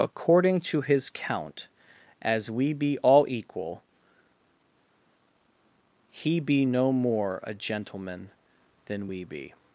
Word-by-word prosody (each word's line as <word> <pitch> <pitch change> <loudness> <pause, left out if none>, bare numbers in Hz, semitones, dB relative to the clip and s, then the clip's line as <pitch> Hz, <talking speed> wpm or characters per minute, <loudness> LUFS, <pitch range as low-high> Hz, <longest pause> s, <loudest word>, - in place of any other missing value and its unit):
"According 180 +1 +4
to 160 -3 -1
his 140 -1 +2
'count, - - -7 0.5
as 110 -1 0
we 130 +6 0
be 145 -2 -1
all 140 +3 +7
equal, 120 -5 -8 2.3
he 160 +2 -1
be 140 -3 +2
no 130 +1 +2
more 110 -7 0
a 105 - -9
gentleman 100 -3 -8 0.6
than 100 -1 -7
we 95 -1 -9
be." - - -13
125 Hz, 110 wpm, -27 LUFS, 105-145 Hz, 2.3 s, all